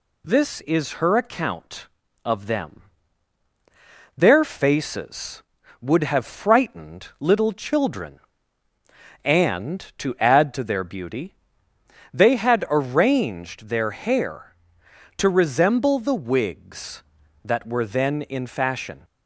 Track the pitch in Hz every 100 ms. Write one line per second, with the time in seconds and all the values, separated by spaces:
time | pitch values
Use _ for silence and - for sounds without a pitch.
0 | _ _ 151 247 294 - - 160 139 -
1 | 170 220 247 - 151 87 _ - - _
2 | _ _ - 110 101 107 78 - _ _
3 | _ _ _ _ _ _ _ _ _ -
4 | - - 180 302 302 - 139 147 - 101
5 | 69 - - - _ _ _ - 123 165
6 | 143 139 - - 202 233 262 85 78 85
7 | - _ 147 202 220 - - 294 269 107
8 | 110 - _ _ _ _ _ _ _ _
9 | - - 135 160 160 87 113 190 - -
10 | 135 - 117 139 151 139 107 98 90 95
11 | 87 113 185 _ _ _ _ _ _ -
12 | - 127 214 254 226 226 185 151 131 135
13 | 220 277 147 90 90 - 110 113 110 -
14 | - 254 104 78 - _ _ _ _ -
15 | - - 196 185 165 123 180 240 285 277
16 | 226 240 117 131 104 80 92 - - -
17 | _ _ _ _ 113 117 113 120 110 127
18 | 135 147 143 131 123 - 131 127 - 71
19 | 87 _